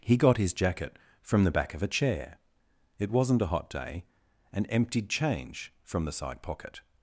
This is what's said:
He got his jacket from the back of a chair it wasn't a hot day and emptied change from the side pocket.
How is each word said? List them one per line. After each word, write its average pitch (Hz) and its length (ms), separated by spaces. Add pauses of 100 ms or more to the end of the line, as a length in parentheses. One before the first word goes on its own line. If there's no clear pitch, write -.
He 120 160
got 127 200
his 95 160
jacket - 440 (240)
from 104 220
the 92 80
back 76 220
of 78 100
a 104 40
chair 85 520 (600)
it 101 80
wasn't 123 320
a 98 60
hot 80 200
day 78 380 (480)
and 101 160
emptied 113 400
change 101 640 (120)
from 85 200
the 73 60
side 65 320
pocket. - 380 (220)